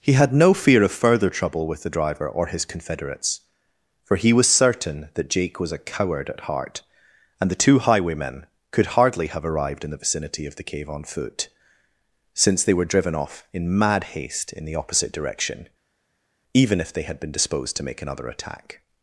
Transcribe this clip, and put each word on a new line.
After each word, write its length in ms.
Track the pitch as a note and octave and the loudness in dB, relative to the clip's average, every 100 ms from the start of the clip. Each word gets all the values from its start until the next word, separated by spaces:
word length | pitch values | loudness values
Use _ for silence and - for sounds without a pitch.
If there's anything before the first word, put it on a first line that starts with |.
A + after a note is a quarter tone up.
He 100 | - | 4
had 200 | C3+ C#3 | 4 6
no 220 | C#3 F3+ | 6 6
fear 260 | F#3+ - B2 | 6 6 6
of 100 | G2 | 6
further 380 | - A#2+ A#2 G2 | 4 2 4 2
trouble 380 | - F2 E2 D#2+ | 0 -4 -2 -4
with 160 | D#2+ | -6
the 60 | E2+ | -4
driver 380 | E2 D2+ D2 D2+ | -2 -2 -2 -4
or 200 | - E2+ | -4 -4
his 180 | E2 | -4
confederates, 760 | - E2+ - D#2+ C#2+ C2+ - - _ _ _ _ _ _ | -8 -10 -8 -8 -8 -6 -6 -8 _ _ _ _ _ _
for 140 | _ F#2+ | _ 4
he 160 | A2+ | 6
was 160 | A#2 A#2+ | 6 6
certain 600 | - B2+ A#2 - D2 D2+ | 6 4 2 -6 -8 -8
that 160 | - D2+ | -6 -2
Jake 300 | F#2 F2+ - | -2 -2 -4
was 120 | E2+ | -6
a 60 | D#2+ | -6
coward 500 | - - G2 D2 C#2 | -10 -4 -2 -2 -6
at 140 | - | -10
heart 400 | - C#2 C2+ - _ _ _ _ _ _ | -6 -6 -6 -12 _ _ _ _ _ _
and 120 | F#2+ | -4
the 100 | F2+ | 2
two 160 | - C#3 | 4 4
highwaymen 720 | A#2+ G#2+ E2+ D#2 C2+ B1+ - _ _ | 4 2 0 -4 -8 -10 -20 _ _
could 160 | - G#2+ | -2 2
hardly 400 | - B2+ G2+ D#2+ | 4 2 2 -6
have 180 | E2+ | -4
arrived 380 | D#2+ D#2 C#2+ C#2+ | -4 -2 -4 -6
in 80 | D2+ | -10
the 100 | D2 | -6
vicinity 460 | - D#2 D2 - D2 | -6 -4 -6 -8 -10
of 80 | |
the 80 | - | -10
cave 260 | - D2 D2 | -10 -10 -8
on 140 | D2 | -10
foot, 460 | D2+ - B1 - - _ _ _ _ _ _ _ _ | -10 -8 -8 -8 -12 _ _ _ _ _ _ _ _
since 300 | - - F#2 | 0 2 2
they 100 | - | 2
were 120 | F2+ | 2
driven 280 | E2+ G2 F2 | 2 0 0
off 300 | D#2+ C#2+ - _ | -4 -6 -10 _
in 240 | F#2 E2+ G2 | -6 -2 2
mad 380 | G#2+ G2 - | 2 2 -4
haste 360 | D#2+ C2 - - | -10 -8 -10 -10
in 120 | - | -12
the 100 | D#2 | -8
opposite 360 | D#2 - - - | -8 -2 -2 -2
direction, 580 | D#2+ C#2+ - - - - _ _ _ _ _ _ _ _ | -6 -8 -6 -8 -8 -16 _ _ _ _ _ _ _ _
even 260 | B2+ B2+ F#2+ | 2 4 2
if 140 | D#2+ | -2
they 100 | E2+ | -6
had 160 | D#2 E2 | -8 -8
been 120 | D2+ | -8
disposed 440 | C#2+ - D2 B1 | -4 -2 -4 -4
to 80 | - | -8
make 200 | C#2 - | -8 -8
another 240 | D2 C2+ B1 | -10 -8 -10
attack. 540 | - - - _ - _ _ | -12 -14 -16 _ -20 _ _